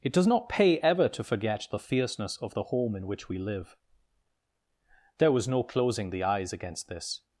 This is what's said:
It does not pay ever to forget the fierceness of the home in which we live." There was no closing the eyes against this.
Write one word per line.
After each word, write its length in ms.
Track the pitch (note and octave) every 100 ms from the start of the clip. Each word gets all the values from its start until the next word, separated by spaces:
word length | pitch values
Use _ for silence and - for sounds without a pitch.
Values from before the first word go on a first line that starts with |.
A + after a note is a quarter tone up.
It 120 | C#3
does 140 | F3+ F#3
not 220 | A#3 -
pay 300 | - G3 D#3+
ever 280 | D#3 F3+ C#3
to 140 | -
forget 440 | - A2 A2 G#2 -
the 100 | G#2
fierceness 580 | - C3 B2 - G2+ -
of 160 | A2
the 100 | -
home 320 | - B2+ A#2+
in 120 | G2 F#2
which 220 | G2+ -
we 80 | F#2
live." 400 | G2 G2+ F#2 _ _ _ _ _ _ _ _ _ _ _ _ _ _ _
There 140 | D#3+
was 160 | B2+ A2+
no 160 | B2+
closing 460 | A#2+ B2+ B2 A2+ F#2+
the 140 | F#2
eyes 280 | F#2 G2+ F#2
against 360 | F2+ F2+ E2+ -
this. 340 | F2 - - _ _